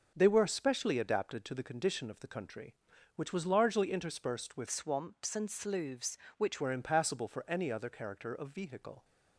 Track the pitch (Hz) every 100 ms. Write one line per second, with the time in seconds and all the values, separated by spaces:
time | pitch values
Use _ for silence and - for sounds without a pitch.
0 | _ - 190 220 208 - 269 254 220 127
1 | 107 104 - 117 - 127 123 120 190 -
2 | 117 101 - 113 92 - - _ _ -
3 | _ - 156 180 170 196 226 214 185 185
4 | 170 - 127 120 - - 117 - 156 143
5 | 165 - - 214 214 - 208 196 147 123
6 | - - - _ 208 - 135 127 - 156
7 | 156 127 113 131 - 175 165 110 120 -
8 | 110 101 117 - 143 143 185 127 113 -
9 | _ _ _